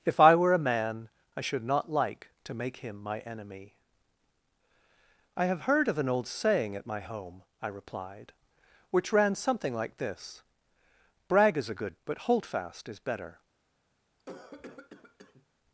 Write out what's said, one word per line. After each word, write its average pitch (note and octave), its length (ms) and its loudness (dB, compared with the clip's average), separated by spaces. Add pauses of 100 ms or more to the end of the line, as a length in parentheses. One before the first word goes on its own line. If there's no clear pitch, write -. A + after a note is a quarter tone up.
If - 160 0
I D#3+ 140 12
were F3+ 200 4
a D#3+ 140 2
man A2+ 420 0 (280)
I C3 40 -6
should B2 220 -4
not C#3 280 -2
like C3+ 380 -2 (160)
to B2 100 -10
make B2+ 220 -6
him G2+ 260 -12
my G#2 160 -6
enemy." G2+ 560 -14 (1600)
"I F3+ 80 2
have F3+ 240 -2
heard D4 180 4
of D#3+ 120 0
an C3+ 100 0
old B2+ 180 0
saying C#3+ 480 0
at G2+ 120 -8
my G#2+ 140 -6
home," F#2+ 420 -10 (180)
I A2+ 60 -6
replied, G2+ 680 -10 (560)
"which F3+ 240 0
ran G#3 220 4
something F3+ 400 -2
like A2+ 220 -4
this, - 440 -8 (840)
'Brag G3+ 280 6
is A#2+ 140 -2
a G#2 80 -8
good F#2+ 260 -6
but - 200 -8
Holdfast A#2 680 -2
is G2+ 100 -12
better.'" F#2+ 400 -8 (2250)